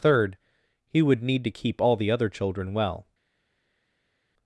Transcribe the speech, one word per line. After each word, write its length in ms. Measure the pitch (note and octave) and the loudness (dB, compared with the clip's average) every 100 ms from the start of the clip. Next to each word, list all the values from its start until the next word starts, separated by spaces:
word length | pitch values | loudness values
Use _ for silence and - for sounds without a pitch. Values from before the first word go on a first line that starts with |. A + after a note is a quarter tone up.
Third, 380 | D#3 C3 G2+ F#2+ _ _ _ _ _ | 4 4 0 -4 _ _ _ _ _
he 160 | D#3+ | 2
would 180 | D3 B2+ | 4 2
need 220 | B2 C3 | 0 -2
to 80 | A#2+ | -4
keep 320 | - A#2+ - | -4 -6 0
all 160 | A#2+ A2 | 0 2
the 120 | G#2 | 0
other 200 | A#2 A2 | 0 -2
children 440 | - G2 F#2+ F#2 | -2 -4 -4 -6
well. 360 | G#2 G2+ D#2+ - _ _ _ _ _ _ _ _ _ _ _ _ _ | -2 -4 -4 -14 _ _ _ _ _ _ _ _ _ _ _ _ _